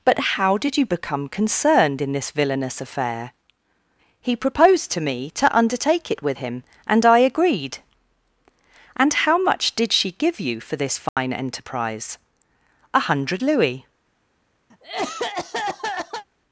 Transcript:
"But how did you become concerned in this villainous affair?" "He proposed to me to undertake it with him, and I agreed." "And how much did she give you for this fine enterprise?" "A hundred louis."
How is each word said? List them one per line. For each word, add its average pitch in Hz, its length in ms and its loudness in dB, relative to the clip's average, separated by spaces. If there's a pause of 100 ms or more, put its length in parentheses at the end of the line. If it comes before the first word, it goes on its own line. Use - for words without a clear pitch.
"But - 160 4 (160)
how 196 220 2
did 277 200 -2
you 277 80 2
become 143 440 -4
concerned 208 720 2
in 139 140 -2
this 139 180 -4
villainous 135 480 -2
affair?" 120 540 -4 (880)
"He 247 120 0
proposed 311 580 4
to 170 100 -2
me 139 300 -4
to - 240 0
undertake 240 540 2
it 233 120 -4
with 139 160 -2
him, 127 300 -8 (220)
and 220 200 4
I 233 120 8
agreed." 262 600 2 (1160)
"And 285 200 2
how 349 280 0
much - 320 -2
did 226 180 0
she 180 200 -2
give 330 260 -2
you 120 220 -4
for - 160 -8
this 135 220 -4
fine 131 340 -4
enterprise?" 117 840 -8 (760)
"A 269 80 2
hundred 160 420 -2
louis." 196 460 0 (2750)